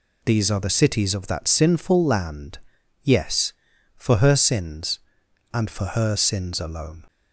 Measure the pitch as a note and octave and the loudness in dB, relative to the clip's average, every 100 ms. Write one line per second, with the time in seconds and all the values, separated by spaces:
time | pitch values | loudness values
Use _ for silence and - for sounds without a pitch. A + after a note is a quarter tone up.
0 | _ _ - A2 F#2+ G2+ F#2+ - C#3+ - | _ _ 0 0 2 -2 -2 2 2 2
1 | G2 G2 F2+ E2 - - D#3+ E3+ - F3+ | -2 -4 -4 -6 -2 2 4 2 2 2
2 | D#3+ G#2+ E2+ D2 C#2+ - - _ _ _ | 2 0 -2 -10 -14 -16 -20 _ _ _
3 | C#3 A2+ - - - _ _ _ _ _ | 2 2 2 -4 -4 _ _ _ _ _
4 | - A2+ C#3 C#3 - A2+ E2+ D#2 E2 - | 2 6 6 4 2 -2 -4 -10 -8 -8
5 | _ _ _ _ _ A#2 G#2+ - G2 A#2 | _ _ _ _ _ -4 -4 -4 -4 -2
6 | A2 G#2 - G2+ F2+ E2+ E2 D#2+ D#2+ D#2+ | -2 0 -2 -2 -6 -6 -8 -8 -10 -14
7 | - _ _ | -20 _ _